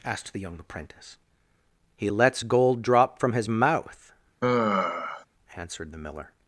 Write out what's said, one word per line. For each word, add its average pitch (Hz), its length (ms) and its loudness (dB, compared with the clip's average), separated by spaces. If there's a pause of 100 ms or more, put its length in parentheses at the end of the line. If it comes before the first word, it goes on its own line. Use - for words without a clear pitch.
asked - 300 -10
the 107 60 -8
young 85 200 -10
apprentice. - 580 -16 (760)
"He 101 140 -4
lets 117 340 2
gold 123 420 2
drop 123 360 4
from 127 140 0
his 113 160 -2
mouth," 120 680 -2 (1400)
answered 82 380 -14
the 80 60 -14
miller. 76 340 -12 (140)